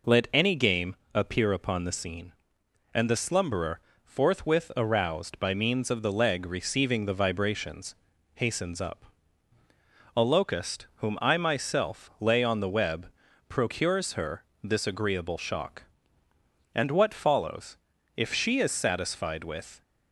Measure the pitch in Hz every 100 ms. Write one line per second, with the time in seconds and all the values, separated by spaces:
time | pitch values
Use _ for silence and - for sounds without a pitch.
0 | - 120 - 139 196 160 120 87 87 -
1 | _ 107 101 - 107 95 - 90 87 -
2 | 87 82 87 _ _ _ _ _ _ -
3 | 113 117 - 180 180 98 80 82 _ _
4 | _ - 143 190 156 160 - - 110 107
5 | 87 80 - - 95 98 110 127 120 117
6 | 107 101 117 90 90 90 - 135 135 117
7 | 101 95 95 92 104 104 - 76 - -
8 | _ _ _ - 120 - 87 85 90 -
9 | - _ _ _ _ _ _ _ _ _
10 | - - 117 165 196 87 - - - _
11 | 110 104 120 165 170 139 - 147 85 -
12 | - _ 110 120 120 110 98 104 90 82
13 | 90 _ _ _ _ - 113 - 160 190
14 | 180 - 78 82 _ _ 101 107 - 98
15 | 107 92 85 82 - 87 - - - _
16 | _ _ _ _ _ _ _ - 135 160
17 | 208 - 151 135 80 - - - _ _
18 | _ - 113 - 226 269 175 - - 90
19 | 90 - 85 80 82 78 - - _ _
20 | _